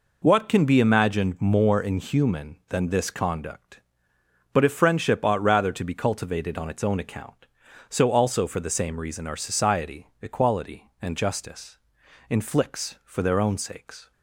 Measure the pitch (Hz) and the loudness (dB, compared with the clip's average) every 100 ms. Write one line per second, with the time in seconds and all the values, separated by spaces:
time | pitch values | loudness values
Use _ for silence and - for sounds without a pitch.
0 | _ _ 156 214 220 - 135 131 113 110 | _ _ 4 4 4 2 6 4 6 4
1 | 107 104 95 87 98 104 107 104 98 95 | 4 2 -2 0 2 4 4 2 0 -4
2 | - 139 139 82 76 80 _ 92 90 95 | -2 0 0 -2 -8 -18 _ -4 -2 -2
3 | - - 90 82 76 - _ - _ _ | -4 -4 -4 -4 -8 -14 _ -20 _ _
4 | _ _ _ _ _ - 139 - 165 165 | _ _ _ _ _ 2 2 4 2 4
5 | - 104 110 101 104 107 95 87 87 87 | 0 2 2 2 4 4 2 -4 -8 -2
6 | 120 107 90 85 85 82 80 - 104 95 | -2 -2 -4 -4 -4 -6 -8 -4 -2 -2
7 | 82 82 78 _ _ _ _ - - - | -6 -14 -16 _ _ _ _ -20 -10 2
8 | 123 120 127 117 87 92 85 - 85 80 | 4 4 2 0 -2 -4 -6 -4 -4 -4
9 | 80 78 80 76 - - 107 98 76 67 | -8 -8 -10 -8 -6 -2 0 0 -4 -14
10 | - _ 110 - 127 98 76 71 _ _ | -20 _ -16 -2 0 0 -6 -16 _ _
11 | 92 82 98 - - - - _ _ _ | -8 -4 -4 -4 -12 -18 -20 _ _ _
12 | _ - _ 110 - 147 - - - - | _ -20 _ -4 0 -2 -2 -6 -12 -12
13 | _ - 92 92 104 98 - - - - | _ -4 0 2 0 -2 -8 -14 -18 -20
14 | - _ | -20 _